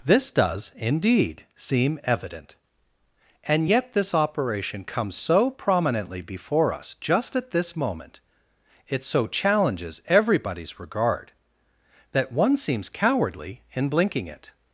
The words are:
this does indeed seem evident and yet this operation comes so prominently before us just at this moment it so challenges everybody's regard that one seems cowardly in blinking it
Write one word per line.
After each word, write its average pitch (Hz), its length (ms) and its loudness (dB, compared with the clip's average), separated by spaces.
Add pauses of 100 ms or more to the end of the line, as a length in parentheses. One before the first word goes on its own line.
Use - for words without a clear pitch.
this 214 280 2
does 92 440 0
indeed 160 680 0 (100)
seem 139 500 0
evident 85 500 -4 (880)
and 160 260 2
yet 233 240 2
this 196 220 0
operation 123 680 -2
comes 104 320 -4
so 208 360 2
prominently 127 720 0
before 107 500 0
us 69 280 -10
just 214 360 -2
at 254 140 -4
this 170 260 -2
moment 90 440 -6 (680)
it 139 160 -4
so 127 220 0
challenges 110 800 0
everybody's 165 760 0
regard 104 520 -2 (800)
that 135 200 0
one 202 240 2
seems 120 320 -2
cowardly 117 760 -2 (100)
in 139 180 -2
blinking 151 360 0
it - 260 -16 (220)